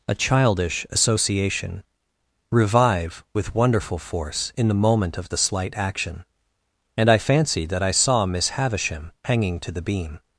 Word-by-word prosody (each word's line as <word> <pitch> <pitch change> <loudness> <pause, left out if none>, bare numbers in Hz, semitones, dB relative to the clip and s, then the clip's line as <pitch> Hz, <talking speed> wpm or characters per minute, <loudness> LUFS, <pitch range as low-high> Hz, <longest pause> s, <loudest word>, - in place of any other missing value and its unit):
A 100 - -1
childish 100 - +1
association 100 -3 +1 0.7
revive 110 -6 +2
with 105 -1 -5
wonderful 115 -6 +1
force 85 +1 -5
in 120 -3 0
the 105 - +2
moment 105 -4 +1
of 90 0 -9
the - - -7
slight 95 -2 0
action, 95 -3 -5 0.7
and 110 +1 +4
I 110 - +7
fancied 135 - +1
that 95 0 -3
I 95 - +1
saw 115 +2 +4
Miss 90 -1 0
Havisham 90 - -3
hanging 105 -9 -1
to - - -9
the 90 0 -8
beam. 85 -4 -6
100 Hz, 150 wpm, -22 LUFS, 90-115 Hz, 0.7 s, I